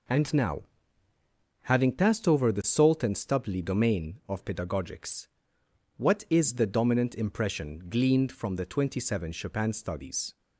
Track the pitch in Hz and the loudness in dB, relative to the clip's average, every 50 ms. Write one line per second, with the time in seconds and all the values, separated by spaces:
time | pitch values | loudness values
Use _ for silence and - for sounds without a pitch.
0 | _ - 123 147 151 - - 143 123 90 71 - - _ _ _ _ _ _ _ | _ 0 0 0 0 2 0 0 0 0 -4 -6 -10 _ _ _ _ _ _ _
1 | _ _ _ _ _ _ _ _ _ _ _ _ _ - 127 127 131 131 131 - | _ _ _ _ _ _ _ _ _ _ _ _ _ 2 2 4 4 2 2 4
2 | 185 214 226 - - 175 156 139 127 117 98 101 - - - - 151 156 160 160 | 2 2 2 2 2 2 4 4 4 2 0 0 0 0 4 6 6 6 4 2
3 | - 104 101 - - - 139 131 - 110 92 92 82 95 95 104 113 117 110 90 | -2 -2 -2 -4 -2 -2 -2 -2 -2 -2 -4 -4 -2 0 0 2 2 2 2 0
4 | 80 78 92 - _ - 98 95 _ - 92 85 90 87 98 98 90 90 - - | -2 -6 -10 -12 _ -8 -8 -6 _ -8 -6 -6 -4 -2 -2 -4 -4 -6 -10 -10
5 | - - - - - _ _ _ _ _ _ _ _ _ _ _ _ _ _ - | -4 -4 -4 -4 -4 _ _ _ _ _ _ _ _ _ _ _ _ _ _ -2
6 | 113 156 202 - - _ 160 165 156 135 123 123 117 98 101 117 117 120 120 120 | 0 0 0 0 0 _ 2 2 2 2 0 0 -2 0 2 2 2 4 2 2
7 | 120 120 - 110 110 101 - - 113 98 - - 80 76 76 80 90 87 107 120 | 0 -2 -2 -4 -4 -4 -2 -2 -4 -2 -2 -6 -8 -8 -8 -10 -10 -4 0 2
8 | 127 131 131 131 135 127 - - - 104 95 90 92 - - 143 139 139 - 123 | 2 4 4 4 2 0 -4 -6 -4 -4 -4 -4 -6 -4 -2 -2 -2 0 -2 -4
9 | - - 110 92 85 80 80 - - 90 - 113 107 110 107 - - - 82 73 | -4 -2 -4 -4 -4 -6 -8 -8 -10 -6 -4 -2 -2 -2 -2 -4 -6 -6 -8 -6
10 | 71 65 - - - - _ _ _ _ _ | -8 -8 -8 -6 -8 -8 _ _ _ _ _